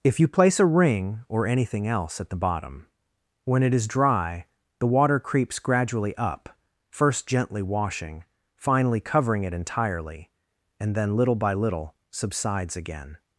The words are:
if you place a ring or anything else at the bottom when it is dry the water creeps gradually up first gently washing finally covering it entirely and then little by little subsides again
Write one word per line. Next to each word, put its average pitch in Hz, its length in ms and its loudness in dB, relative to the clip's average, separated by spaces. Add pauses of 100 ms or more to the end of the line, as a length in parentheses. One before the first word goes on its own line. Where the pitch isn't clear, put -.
if 135 160 2
you 160 80 6
place 185 320 4
a 202 60 8
ring 117 540 2 (100)
or 110 160 0
anything 110 420 0
else 101 320 -4
at 95 120 -8
the 90 100 -4
bottom 80 460 -4 (580)
when 131 160 2
it 131 100 4
is 120 140 2
dry 104 600 0 (320)
the 123 80 2
water 139 320 4
creeps - 400 -2
gradually 120 580 0
up 98 400 -6 (320)
first - 380 0
gently 123 340 -2
washing 95 640 -6 (320)
finally 127 460 0
covering 113 420 0
it 87 100 -4
entirely 85 760 -6 (500)
and 104 160 -2
then 107 220 0
little 123 180 4
by 101 180 -2
little 95 420 -4 (160)
subsides 98 680 -6
again 78 420 -12 (180)